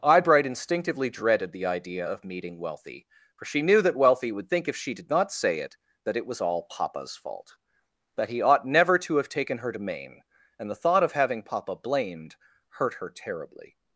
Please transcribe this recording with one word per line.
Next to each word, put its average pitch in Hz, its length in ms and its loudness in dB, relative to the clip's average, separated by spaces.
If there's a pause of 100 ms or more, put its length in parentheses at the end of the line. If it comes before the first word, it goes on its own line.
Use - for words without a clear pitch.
Eyebright 156 440 6
instinctively 135 640 -4
dreaded 104 400 0
the 92 160 -6
idea 90 400 -4
of 92 180 -6
meeting 87 340 -10
Wealthy, 78 480 -12 (300)
for - 100 -16
she 147 180 -2
knew 202 180 6
that 175 160 2
Wealthy 127 340 4
would 101 180 -8
think 175 200 0
if 143 100 -6
she - 160 -8
did 92 160 -12
not 185 220 0
say 85 280 0
it, 69 160 -8 (300)
that 107 120 -2
it 110 100 -4
was 120 120 -8
all 87 300 -2
papa's 71 480 -8
fault; - 400 -14 (580)
that 107 140 -4
he 120 100 -4
ought 127 280 4
never 170 320 4
to 165 180 0
have 139 100 2
taken 139 300 -4
her 120 140 -6
to 113 80 -10
Maine, 71 420 -8 (380)
and 107 100 -8
the 98 80 -6
thought 180 260 4
of 160 100 -2
having 127 280 0
papa 98 340 -6
blamed 90 600 -6 (380)
hurt 127 260 -2
her 87 100 -10
terribly. - 680 -12 (200)